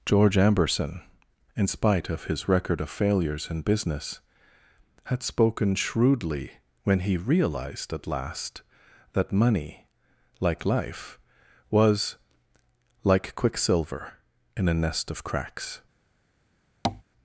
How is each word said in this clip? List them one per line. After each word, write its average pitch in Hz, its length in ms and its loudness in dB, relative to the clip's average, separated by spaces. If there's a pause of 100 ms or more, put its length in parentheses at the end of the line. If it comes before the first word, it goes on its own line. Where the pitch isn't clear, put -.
George 101 320 6
Amberson, 92 680 2 (520)
in 104 120 0
spite 98 420 0
of 82 160 -6
his - 240 -4
record 90 320 2
of 76 80 -6
failures 90 600 -2
in 80 100 -4
business, 85 580 -2 (840)
had 127 160 -4
spoken 110 540 2
shrewdly 107 800 0 (300)
when 98 180 2
he 95 160 0
realized 87 760 -2
at 78 140 -8
last 69 560 -8 (500)
that 95 180 0
money, 98 540 0 (540)
like 85 260 -2
life, - 540 -4 (500)
was 107 480 2 (840)
"like 95 320 2
quicksilver - 800 0 (440)
in 95 100 2
a 85 60 4
nest 82 380 -2
of - 120 -8
cracks." - 580 -8 (1400)